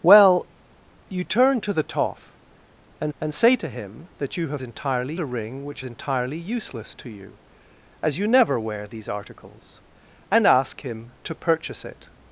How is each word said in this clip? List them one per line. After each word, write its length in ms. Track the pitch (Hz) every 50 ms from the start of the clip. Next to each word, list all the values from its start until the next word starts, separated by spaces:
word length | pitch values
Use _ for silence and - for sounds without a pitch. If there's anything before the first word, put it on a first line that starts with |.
| -
Well, 440 | 165 196 214 202 190 180 180 - - - _ _ _ _ _ _ _ _ - _ _
you 140 | 185 180 170
turn 380 | - - 220 254 269 269 233
to 120 | - 208 180
the 100 | 156 151
'toff' 500 | - - 151 127 98 - - - - - _ _ _ - _ _ _ _ _ _ _ - _
and 140 | 156 151 143 _
and 140 | 156 151
say 240 | 151 - - 233 262
to 120 | - - 135
him 400 | 110 123 107 95 104 123 160 - - -
that 180 | 147 135 -
you 120 | 180 165 131
have 140 | 147 135
entirely 520 | 131 117 113 - - 139 131 123 123 135 160 180
a 60 | 165
ring 380 | 131 123 117 107 110 127 135 139
which 200 | 147 139 - 131
entirely 520 | 123 117 - - 151 135 127 123 123 147 170
useless 560 | 165 180 240 240 - - - 117 107 - -
to 120 | - - 123
you, 300 | 107 101 95 98 104 - _ _ - _ - - - - _ - - -
as 160 | - 165 135 156
you 80 | 202
never 320 | 214 233 262 233 147 139 117
wear 280 | 110 110 107 104 104
these 220 | 101 117 110 104 117
articles, 720 | 107 104 98 - 113 - - 101 107 110 - - - - _ _ _ - _ - - - - _
and 160 | 190 226 220
ask 340 | 180 135 127 135 - - -
him 320 | - 131 113 110 113 123 - _ _
to 100 | - 160
purchase 500 | - - 175 160 - - - - - -
it. 240 | - - - - - - - - -